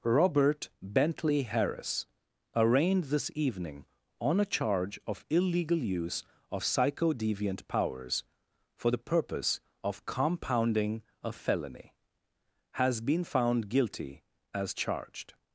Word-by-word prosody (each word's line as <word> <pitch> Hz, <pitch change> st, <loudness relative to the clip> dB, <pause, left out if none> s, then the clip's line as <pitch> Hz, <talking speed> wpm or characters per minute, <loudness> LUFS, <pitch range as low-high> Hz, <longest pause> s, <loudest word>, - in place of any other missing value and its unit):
Robert 145 Hz, +3 st, +4 dB
Bentley 145 Hz, -, +2 dB
Harris, 115 Hz, -1 st, -1 dB, 0.5 s
arraigned 140 Hz, +11 st, +5 dB
this 145 Hz, +1 st, 0 dB
evening 90 Hz, -, -3 dB, 0.3 s
on 155 Hz, -, +2 dB
a 205 Hz, -, +4 dB
charge 100 Hz, -, 0 dB
of 105 Hz, -3 st, -6 dB
illegal 175 Hz, 0 st, +3 dB
use 95 Hz, -, -2 dB, 0.3 s
of -, -, -4 dB
psychodeviant 110 Hz, -, +1 dB
powers 65 Hz, -1 st, -1 dB, 0.5 s
for 120 Hz, 0 st, +1 dB
the 125 Hz, -, +1 dB
purpose 165 Hz, +7 st, 0 dB, 0.2 s
of -, -, -4 dB
compounding 115 Hz, -9 st, +1 dB, 0.2 s
a -, -, -3 dB
felony, -, -, -4 dB, 0.8 s
has 130 Hz, -3 st, +2 dB
been 150 Hz, +10 st, +1 dB
found 120 Hz, -7 st, +1 dB
guilty 115 Hz, -, -1 dB, 0.3 s
as 100 Hz, -1 st, -2 dB
charged. -, -, -4 dB
120 Hz, 110 wpm, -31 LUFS, 105-155 Hz, 0.8 s, arraigned